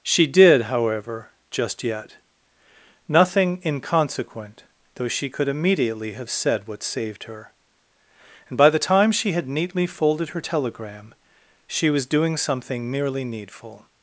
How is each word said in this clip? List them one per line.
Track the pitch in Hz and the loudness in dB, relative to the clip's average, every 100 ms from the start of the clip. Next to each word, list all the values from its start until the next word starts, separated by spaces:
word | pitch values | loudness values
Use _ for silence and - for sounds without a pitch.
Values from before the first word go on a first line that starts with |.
She | - - 151 | -2 0 4
did, | 175 190 139 | 8 8 8
however, | 110 123 117 110 110 113 - _ _ | 4 0 0 -2 -6 -12 -14 _ _
just | - 117 - | -4 -4 -4
yet, | 120 107 - - _ _ _ _ _ _ _ _ - | -6 -6 -10 -20 _ _ _ _ _ _ _ _ 2
nothing | 151 180 202 180 180 | 4 4 2 0 -2
inconsequent | 170 143 - 165 147 - 117 113 104 107 _ _ _ | -4 -4 0 0 0 -4 -8 -10 -14 -18 _ _ _
though | - 123 | -8 -6
she | - 135 | -4 -6
could | - 139 | -4 -4
immediately | 147 175 185 117 110 110 | 0 0 0 0 -2 -8
have | 104 117 | -10 -8
said | - 147 113 104 | -2 0 -2 -4
what | 104 | -10
saved | - 135 113 104 | -8 -6 -6 -8
her; | - 110 107 _ _ _ _ _ _ _ - - _ | -16 -16 -18 _ _ _ _ _ _ _ -20 -20 _
and | 123 | 6
by | 147 | 6
the | 151 | 6
time | - 190 214 | 2 4 4
she | 220 220 | 2 -2
had | 165 131 | -4 -4
neatly | 143 175 185 180 | -6 -4 -4 -4
folded | - 151 156 160 | 0 0 0 -6
her | 170 | -8
telegram | - 160 127 - 107 104 107 _ _ _ _ _ _ | -4 -4 -4 -8 -14 -14 -20 _ _ _ _ _ _
she | - 156 | -2 0
was | 147 127 | 0 2
doing | 151 165 160 | 0 2 -2
something | - 127 - 123 120 | -2 -4 -4 -6 -4
merely | 139 139 135 | -2 -2 -4
needful. | 127 113 101 - 113 107 _ _ | -6 -8 -12 -16 -18 -18 _ _